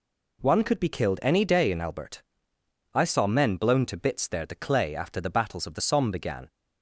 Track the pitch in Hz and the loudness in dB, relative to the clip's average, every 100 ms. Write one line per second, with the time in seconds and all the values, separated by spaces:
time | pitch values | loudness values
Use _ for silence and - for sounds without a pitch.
0 | _ _ _ _ 123 180 - 226 175 - | _ _ _ _ 2 2 2 0 -2 0
1 | 107 95 131 180 208 180 127 85 82 78 | 0 2 2 2 4 4 4 0 -4 -6
2 | 71 - _ _ _ _ _ _ _ 127 | -12 -16 _ _ _ _ _ _ _ -2
3 | 165 - 101 120 135 92 110 131 123 90 | 0 2 2 2 2 2 2 2 2 -2
4 | 135 - - 85 78 87 - 135 82 76 | -4 -4 -6 -6 -6 -10 0 0 0 -4
5 | 85 98 87 101 95 90 82 76 - 147 | -6 -6 -2 0 -2 -6 -10 -6 0 2
6 | 123 90 85 64 67 _ _ _ | 0 -2 -6 -8 -14 _ _ _